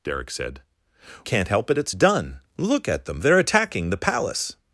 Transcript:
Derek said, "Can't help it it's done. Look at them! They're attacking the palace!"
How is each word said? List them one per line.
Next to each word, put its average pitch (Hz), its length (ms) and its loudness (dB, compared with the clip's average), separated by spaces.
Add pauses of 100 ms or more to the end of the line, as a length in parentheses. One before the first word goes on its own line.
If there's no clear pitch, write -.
Derek 69 280 -6
said, 65 300 -8 (600)
"Can't 98 260 0
help 101 220 2
it 143 80 2
it's 147 160 -4
done. 92 480 2 (180)
Look 240 300 0
at 73 180 -2
them! 76 140 -8
They're 165 180 4
attacking 190 520 0
the 92 80 0
palace!" - 580 -4 (180)